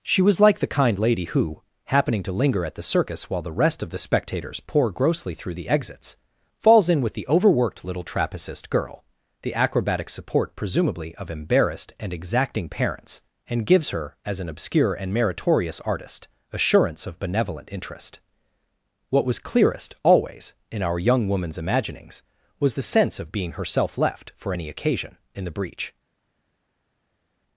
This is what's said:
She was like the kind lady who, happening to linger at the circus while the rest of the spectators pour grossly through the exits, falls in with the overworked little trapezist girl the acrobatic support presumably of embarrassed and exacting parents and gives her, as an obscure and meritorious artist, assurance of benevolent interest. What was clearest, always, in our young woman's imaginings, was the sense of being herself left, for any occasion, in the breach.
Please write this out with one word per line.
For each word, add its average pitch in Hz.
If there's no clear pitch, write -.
She -
was 185
like 208
the -
kind 127
lady 101
who, 80
happening 131
to 95
linger 101
at 78
the 85
circus -
while 87
the 85
rest 127
of 87
the 90
spectators -
pour 135
grossly 123
through -
the 82
exits, -
falls 214
in 160
with 117
the -
overworked 147
little 90
trapezist -
girl -
the 123
acrobatic 104
support -
presumably 90
of 85
embarrassed 82
and 92
exacting 87
parents -
and 120
gives 156
her, 78
as 98
an 90
obscure 101
and 95
meritorious 107
artist, -
assurance 104
of 87
benevolent 90
interest. -
What 135
was 123
clearest, -
always, -
in 104
our 87
young 113
woman's 90
imaginings, 90
was 139
the 135
sense -
of 80
being 87
herself -
left, -
for 98
any 87
occasion, -
in 95
the 85
breach. -